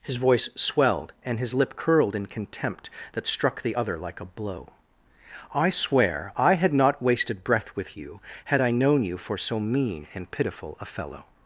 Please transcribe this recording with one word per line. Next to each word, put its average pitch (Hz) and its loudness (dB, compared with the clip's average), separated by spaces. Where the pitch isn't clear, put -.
His 131 -6
voice 123 4
swelled 101 2
and 117 -2
his 120 -4
lip 131 0
curled 139 2
in 101 -4
contempt - -6
that - -4
struck - 0
the 113 -2
other 104 -2
like 85 -10
a 90 -10
blow. 92 -10
"I 160 2
swear 98 2
I 139 6
had 170 2
not 135 4
wasted 120 0
breath 110 0
with - -6
you 73 -14
had 139 2
I 123 4
known 135 4
you 87 -2
for 101 -4
so 113 -2
mean 107 -2
and 92 -10
pitiful - -6
a - -10
fellow." - -10